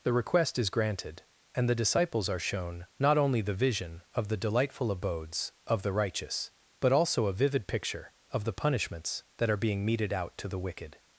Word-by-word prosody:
The 125 - +2
request 135 +7 +3
is 115 -5 +2
granted 110 -3 -2 0.3
and 125 -1 +1
the 120 - +4
disciples 115 - +2
are 90 -2 -1
shown 85 -1 -4
not 150 +2 +6
only 135 -6 +4
the 100 0 -2
vision 95 -7 0
of 105 - -1
the 110 0 -1
delightful 120 +2 0
abodes 80 -4 -3
of 115 -4 +1
the 100 - -1
righteous, 100 -3 -1 0.3
but 130 - +4
also 140 -6 +4
a 100 - 0
vivid 135 0 +1
picture - - -4 0.2
of - - -2
the 115 -2 -2
punishments 110 - -1
that 115 -2 +2
are 105 - +3
being 100 -2 0
meted 110 -2 +1
out 90 -2 -4
to - - -6
the 95 -1 -4
wicked. 90 -1 -8
110 Hz, 195 wpm, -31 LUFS, 95-125 Hz, 0.3 s, not